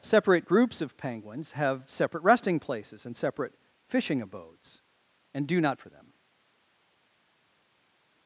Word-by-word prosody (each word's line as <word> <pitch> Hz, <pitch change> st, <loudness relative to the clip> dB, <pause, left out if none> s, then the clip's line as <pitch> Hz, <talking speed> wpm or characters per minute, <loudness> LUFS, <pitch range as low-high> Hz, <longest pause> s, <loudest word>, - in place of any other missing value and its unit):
Separate 200 Hz, -6 st, +5 dB
groups 225 Hz, +3 st, +4 dB
of 145 Hz, -7 st, -6 dB
penguins 120 Hz, +4 st, -9 dB
have 135 Hz, -1 st, -1 dB
separate 165 Hz, +4 st, -3 dB
resting 200 Hz, -5 st, +5 dB
places 110 Hz, -4 st, -9 dB
and 120 Hz, -1 st, -11 dB
separate -, -, -4 dB, 0.3 s
fishing 220 Hz, -, 0 dB
abodes, 85 Hz, -7 st, -14 dB, 0.5 s
and 140 Hz, +1 st, -4 dB
do 175 Hz, +2 st, +2 dB
not 140 Hz, -5 st, +1 dB
for -, -, -22 dB
them. -, -, -28 dB
145 Hz, 125 wpm, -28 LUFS, 120-180 Hz, 0.5 s, Separate